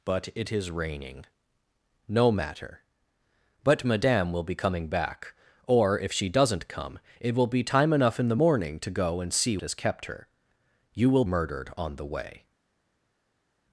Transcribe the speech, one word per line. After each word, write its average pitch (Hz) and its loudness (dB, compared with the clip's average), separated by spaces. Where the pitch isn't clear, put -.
"But 92 -4
it 110 -6
is 98 -4
raining." 71 -8
"No 117 6
matter." - -4
"But 143 4
madame 110 2
will 85 0
be 87 -4
coming 87 -2
back, - -4
or 107 4
if 95 -4
she - -2
doesn't 104 2
come - -10
it 120 -2
will 123 4
be 120 0
time 147 4
enough 131 4
in 123 2
the 113 2
morning 107 2
to - -8
go 90 -2
and 87 -6
see 110 0
has 82 -8
kept - -4
her. - -14
You 120 2
will 131 4
murdered 78 -4
on 76 -6
the 73 -10
way." 71 -10